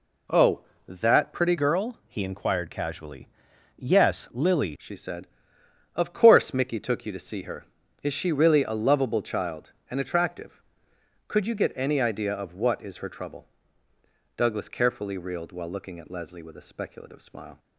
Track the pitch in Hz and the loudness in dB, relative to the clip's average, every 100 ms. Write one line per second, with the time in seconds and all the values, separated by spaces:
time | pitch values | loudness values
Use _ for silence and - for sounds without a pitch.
0 | _ _ - 175 120 82 _ _ - 90 | _ _ 0 4 6 4 _ _ -18 -2
1 | 113 131 - - 170 170 143 170 226 - | 4 4 2 -4 -2 2 0 0 -4 -10
2 | _ - 95 92 110 92 85 - 82 82 | _ -6 -4 -2 0 0 -2 -6 -6 -6
3 | 78 69 - _ _ _ _ _ 123 190 | -12 -14 -16 _ _ _ _ _ 2 4
4 | 123 - - 120 170 175 92 76 - 98 | 4 2 -6 -2 0 2 -2 -6 -12 -12
5 | - 87 - _ _ _ _ _ _ - | -8 -10 -12 _ _ _ _ _ _ -4
6 | 175 - 233 160 - 131 127 110 - 120 | -4 8 10 10 6 -2 -2 -4 -2 -4
7 | 107 92 - 104 90 78 - _ _ _ | -4 -8 -8 -8 -8 -10 -12 _ _ _
8 | 147 139 180 139 165 151 135 110 117 143 | -6 -2 -2 4 6 6 2 0 2 2
9 | 131 110 - 107 90 78 - _ _ 131 | 2 0 -2 -4 -2 -6 -14 _ _ -6
10 | 131 170 175 - - _ _ _ _ _ | -2 -2 -2 -6 -16 _ _ _ _ _
11 | _ _ _ 214 202 208 185 - 135 147 | _ _ _ -2 -2 -2 -2 0 -2 0
12 | 117 104 101 101 95 87 120 110 104 90 | 0 0 -2 -2 -6 0 0 0 -6 -8
13 | 95 - 87 73 _ _ _ _ _ _ | -10 -8 -10 -10 _ _ _ _ _ _
14 | _ _ _ - 120 107 - - 123 - | _ _ _ -2 -2 -2 -8 0 0 0
15 | 101 95 90 87 82 87 85 98 98 85 | -6 -6 -6 -6 -6 -8 -6 -6 -8 -12
16 | 82 90 82 87 80 80 - - 95 - | -10 -8 -8 -12 -14 -14 -16 -10 -10 -10
17 | 87 - - - 76 73 _ | -18 -18 -18 -16 -16 -18 _